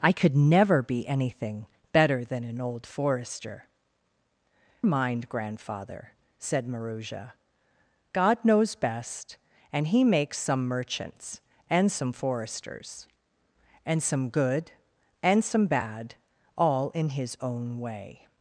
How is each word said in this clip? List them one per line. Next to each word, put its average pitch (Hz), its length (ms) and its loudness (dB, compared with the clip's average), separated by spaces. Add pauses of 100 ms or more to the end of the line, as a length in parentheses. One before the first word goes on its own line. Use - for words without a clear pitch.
I 170 100 6
could 160 240 4
never 160 460 6
be 120 260 -4
anything 117 600 -4 (240)
better 139 340 4
than 120 180 -6
an 117 160 -8
old 123 280 -6
forester. 123 800 -4 (1160)
"Mind, 127 420 0
grandfather," 107 880 -8 (260)
said 131 280 -2
Maroosia. 113 680 -8 (800)
God 196 320 2
knows 220 300 6
best, - 640 -6 (360)
and 147 160 0
He 240 140 4
makes 165 360 2
some 131 280 0
merchants - 760 -8 (280)
and 185 220 2
some 127 220 -4
foresters, - 920 -8 (800)
and 160 160 0
some 131 280 -2
good 139 420 0 (500)
and 202 220 4
some 214 240 2
bad, 117 480 -4 (420)
all 143 340 0
in 160 180 -2
His 135 320 -4
own 120 380 -6
way. 110 480 -12 (140)